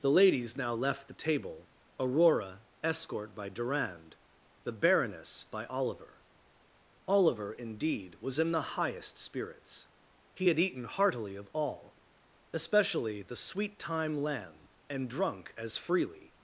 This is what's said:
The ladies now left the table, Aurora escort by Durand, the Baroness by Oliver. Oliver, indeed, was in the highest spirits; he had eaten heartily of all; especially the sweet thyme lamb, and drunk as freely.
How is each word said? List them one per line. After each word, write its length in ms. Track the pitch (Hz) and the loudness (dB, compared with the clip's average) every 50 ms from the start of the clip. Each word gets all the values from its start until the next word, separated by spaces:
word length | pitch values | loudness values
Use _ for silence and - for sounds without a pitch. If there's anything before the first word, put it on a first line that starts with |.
The 80 | - 135 | 4 6
ladies 480 | 143 180 196 190 156 127 120 113 - | 8 8 8 8 6 4 -2 -4 -4
now 160 | 135 127 120 120 | -4 -2 -2 0
left 340 | 113 127 139 139 - - | 0 0 0 -2 -4 -8
the 60 | - 110 | -16 -12
table, 560 | - - 160 156 135 98 92 80 80 87 _ _ _ _ _ _ - | -6 -2 0 0 0 -2 -6 -12 -12 -16 _ _ _ _ _ _ -4
Aurora 640 | 131 127 127 151 175 170 147 117 98 95 92 107 - _ _ _ - | -2 2 4 6 6 6 6 4 0 -4 -10 -16 -18 _ _ _ -2
escort 520 | 160 156 - - - 131 107 104 110 98 | 0 0 0 -2 -2 -4 -6 -6 -6 -8
by 140 | 104 101 98 | -8 -8 -6
Durand, 680 | 95 113 120 123 139 147 127 101 90 82 80 80 - _ _ _ _ _ _ _ _ _ _ | -4 -4 -2 -2 0 -2 -2 -4 -6 -12 -16 -20 -20 _ _ _ _ _ _ _ _ _ _
the 80 | 127 | -8
Baroness 720 | 113 104 151 170 190 165 131 110 95 82 78 - - - - | -4 2 4 4 4 4 2 0 -4 -8 -8 -6 -6 -6 -6
by 240 | - - 107 117 | -6 -8 -8 -6
Oliver. 540 | - 127 135 131 120 101 - - - - - _ _ _ _ _ _ _ _ _ _ _ _ _ _ _ _ _ | -4 -2 -2 -2 -2 -2 -6 -12 -20 -20 -20 _ _ _ _ _ _ _ _ _ _ _ _ _ _ _ _ _
Oliver, 460 | - 196 202 185 160 123 104 104 101 110 | 2 4 6 6 6 4 2 -6 -6 -6
indeed, 640 | 120 120 113 110 107 143 160 143 110 92 90 85 - | -8 -8 -8 -4 -2 0 0 0 -2 -4 -10 -14 -6
was 200 | 104 135 127 147 | -4 -2 0 0
in 120 | 165 165 | 0 2
the 280 | 165 160 131 - - 180 | 0 0 -2 -2 -2 -2
highest 400 | 170 139 104 90 - - - - | -2 -2 -2 -6 -10 -10 -6 -6
spirits; 720 | - - - 131 110 87 78 - _ - - - - - _ _ _ _ _ _ _ _ _ | -6 -4 -4 -6 -6 -6 -10 -14 _ -10 -10 -10 -10 -14 _ _ _ _ _ _ _ _ _
he 140 | - 185 175 | 2 2 4
had 100 | 156 147 | 4 4
eaten 280 | 185 185 156 127 120 | 2 0 -2 -6 -8
heartily 500 | 110 - - 196 196 123 120 107 98 98 | -6 0 2 2 2 2 0 -6 -6 -8
of 140 | 98 101 - | -10 -12 -6
all; 460 | - 156 151 131 92 - - - - _ _ _ _ _ _ _ _ _ _ _ - | -4 -2 -2 -2 -4 -6 -12 -20 -20 _ _ _ _ _ _ _ _ _ _ _ 0
especially 680 | 160 - - - 208 190 - - 156 120 110 104 101 | 0 0 4 4 4 4 4 0 0 0 -2 -4 -4
the 140 | 98 - 120 | -8 -6 -4
sweet 420 | - - - - 190 208 208 208 - | -2 -2 -2 -2 -2 -4 -4 -4 -8
thyme 380 | - - 165 160 160 156 156 | -6 -4 -2 -2 0 0 0
lamb, 540 | 147 143 151 143 117 98 85 80 - - - _ _ _ _ | 0 0 -2 -2 -4 -6 -10 -16 -20 -20 -20 _ _ _ _
and 220 | 143 135 131 120 | -4 -4 -4 -4
drunk 440 | 120 151 190 165 107 95 90 - - - | 0 0 0 0 -2 -6 -12 -14 -10 -8
as 180 | 117 113 - | -4 -4 -4
freely. 560 | - - - 175 180 147 95 82 - - - _ _ | -4 0 2 2 2 2 0 -4 -14 -20 -20 _ _